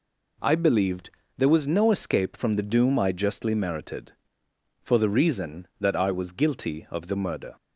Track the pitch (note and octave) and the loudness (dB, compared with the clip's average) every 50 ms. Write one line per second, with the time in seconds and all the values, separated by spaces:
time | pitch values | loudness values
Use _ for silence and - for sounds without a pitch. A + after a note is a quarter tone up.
0 | _ _ _ _ _ _ _ _ - A#2 D#3+ E3 E3 D#3+ B2 G#2+ G2 F#2+ F2+ F#2 | _ _ _ _ _ _ _ _ 0 0 0 2 4 4 4 4 2 2 -2 -4
1 | - - _ _ _ _ _ - C3 C#3 D#3 D#3+ C#3+ C#3 E3 G3+ G#3+ A3+ G#3 - | -8 -18 _ _ _ _ _ 0 2 4 4 2 2 0 2 2 4 2 2 0
2 | - - - G2+ F#2+ - - - - A2+ G#2+ G2+ G#2 G#2 A2+ A#2+ B2 C3 C#3 B2+ | 0 0 0 0 0 -2 -4 -4 -2 0 0 0 -2 0 2 2 4 4 2 2
3 | G2+ F#2+ F#2 F2+ G2+ G2+ - - - A2+ A2 G#2+ G2 F2+ E2 D2+ D2+ - D#2+ C2 | 0 0 0 0 -2 -2 -2 -2 -4 -2 -2 0 -2 -2 -4 -6 -8 -8 -10 -10
4 | A1+ - _ _ _ _ _ _ _ _ _ _ _ _ _ _ _ - B2+ A2 | -10 -14 _ _ _ _ _ _ _ _ _ _ _ _ _ _ _ 0 2 2
5 | G#2+ G#2 G2+ A#2+ E3 F3 B2+ G2 F2 D2+ D2+ F2 F#2 _ _ _ G2+ G2 F2+ E2 | 2 2 2 2 2 2 0 -2 -6 -8 -8 -14 -14 _ _ _ -2 -2 0 0
6 | F#2 G2 F#2+ F2+ F#2 F2+ F2+ G2 C#3+ D#3 C3+ - - - D2+ D#2 - _ - E2+ | 0 0 0 -2 -4 -6 -4 -2 -2 -2 -2 -4 -6 -6 -6 -8 -10 _ -8 -8
7 | E2 F2+ G2 G2+ G2 F2+ D#2 C#2+ C2+ B1 - _ _ _ _ | -6 -4 -4 -2 -2 -4 -4 -6 -10 -14 -16 _ _ _ _